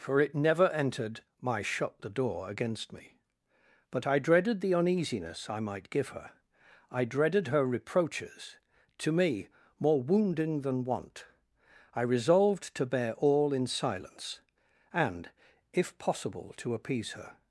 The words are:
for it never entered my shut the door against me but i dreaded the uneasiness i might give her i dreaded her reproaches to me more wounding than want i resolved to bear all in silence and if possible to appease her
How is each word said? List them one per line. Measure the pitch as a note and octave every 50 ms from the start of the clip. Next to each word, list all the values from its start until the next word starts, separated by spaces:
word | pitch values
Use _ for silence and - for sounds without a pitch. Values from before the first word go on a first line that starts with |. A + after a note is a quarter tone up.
for | - - C3+ C#3
it | D3 C#3+ -
never | D3 D3 D#3+ D#3+ D#3+ F#3 F3
entered | D#3+ D#3 C#3+ C3 - - A#2 A2 A2+ - _ _ _ _
my | - B2 A#2 G#2
shut | G2+ - - - D3 - _ _
the | - -
door | - C3+ C3 A#2 F2 F2 F#2+ F#2+
against | G#2 - A#2+ A#2 A2 - - _
me | - - - - _ _ _ _ _ _ _ _ _ _ _ _ _ _ _ _
but | - C3 -
i | C#3 C#3
dreaded | C#3+ C3 D#3+ E3 F3+ F#3 A#3 A#3+ F#3
the | G3+ F#3+ F3
uneasiness | F3 E3+ F3 F3+ F#3 D3+ - C3 G2+ E2 E2 E2 - -
i | - G#2+ G#2+
might | A2 G#2 G2+ G2 - -
give | - C#3+ C3 -
her | - - - - - _ _ _ _ _ _ - - - _ _
i | - B2 B2+
dreaded | A#2 B2+ C3+ D3+ D#3+ E3 G#3 F3 B2
her | C3+ D3+ C3+
reproaches | B2+ B2 A2 - - - F#3 E3+ C#3+ - - - - - - - - - _ _ _ _ _ _ _ _
to | - - D#3+
me | D#3+ E3+ F#3 E3 A#2+ G2 - - _ _ _ _ _ _
more | - D3+ D#3 C#3
wounding | B2 C3+ F#3+ G#3+ G#3+ F#3+ E3 D3 D#3+ D#3+ D#3 D3
than | C3 C3+ B2+ B2+ B2
want | B2 A#2+ F#2+ D2+ - _ - - - _ _ _ _ _ _ _ _ - - - _ -
i | A#2
resolved | A#2+ A#2+ B2+ B2 A2 D#3+ E3+ F#3+ G3+ G#3 G3+ F3 - - _
to | - C3+
bear | B2+ - B2+ A#2+ A2+ A2
all | - - C#3+ C#3+ D3 D3 D3 C#3
in | C3 B2+
silence | B2 - - - C3 G2+ F#2 C#2+ - - - - - - - _ _ _ _ _ _ _ _ _ _
and | - F3 D#3 A2 F2 E2+ - - _ _ _ _ _ _ _ _
if | - F3+ F3 - _ _
possible | - - - - - G#2+ - F2+ E2+ - -
to | - - A#2+ A#2
appease | A2 - - C3+ A#2 G#2 -
her | - - - - - _ _ _